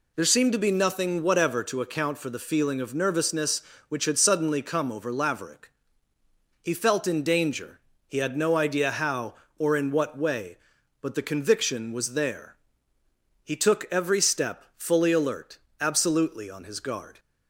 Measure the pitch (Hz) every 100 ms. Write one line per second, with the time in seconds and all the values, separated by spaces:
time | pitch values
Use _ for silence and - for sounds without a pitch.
0 | _ - 165 240 254 220 202 190 190 185
1 | 180 175 165 180 160 120 107 131 120 160
2 | 147 143 131 120 - 160 143 135 123 139
3 | 190 165 - 160 151 - - - _ 147
4 | 156 147 - 185 160 147 139 170 135 107
5 | 120 123 147 113 85 71 - _ _ _
6 | _ _ _ _ _ _ - 170 226 208
7 | 180 160 143 170 160 - 78 - _ _
8 | _ 135 135 135 160 160 151 143 139 120
9 | 151 127 113 - _ _ 151 147 139 147
10 | 147 135 156 123 92 87 _ _ _ _
11 | 135 143 - 151 143 214 - 123 113 120
12 | 120 131 143 92 82 _ _ _ _ _
13 | _ _ _ _ - 151 208 208 - 180
14 | 180 202 - - 123 - - _ - 170
15 | 170 165 143 95 - - _ _ 151 151
16 | 175 160 160 113 101 95 92 104 139 107
17 | 80 - _ _